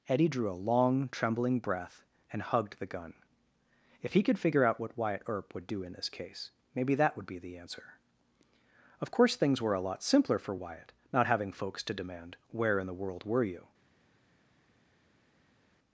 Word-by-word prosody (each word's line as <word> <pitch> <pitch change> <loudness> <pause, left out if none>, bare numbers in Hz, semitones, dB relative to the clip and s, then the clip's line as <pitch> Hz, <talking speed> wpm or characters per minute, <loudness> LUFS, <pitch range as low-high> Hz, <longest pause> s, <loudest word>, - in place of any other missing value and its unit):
Eddie 140 +5 +5
drew 125 -9 -1
a 90 0 -9
long, 125 +4 +3
trembling 120 +2 +1
breath 90 -6 -5 0.3
and - - -4
hugged - - -1
the - - -6
gun. - - -10 0.9
If - - -6
he 190 - +7
could 250 -5 +2
figure 145 -6 +5
out 115 -1 +3
what 115 +1 -7
Wyatt 105 -4 -2
Earp 100 -5 -5
would 90 -1 -10
do 100 -4 -5
in 90 0 -11
this - - -4
case, - - -10 0.2
maybe 130 +2 +1
that 150 +2 +4
would 100 - -11
be 95 -2 -9
the 90 0 -13
answer. 85 -1 -14 1.0
Of - - -6
course 245 0 +6
things 140 - +3
were 110 -2 +2
a 95 - 0
lot 95 +1 -5
simpler 275 0 +5
for 100 - -6
Wyatt, 85 -3 -12 0.2
not 120 -1 +5
having 105 -5 +1
folks 95 0 -6
to 110 - -4
demand 90 -2 -10
where 115 -3 +2
in 95 - -5
the 90 - -8
world 95 -1 -7
were 120 +4 +2
you. 90 -5 -7
110 Hz, 185 wpm, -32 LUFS, 95-125 Hz, 1.0 s, he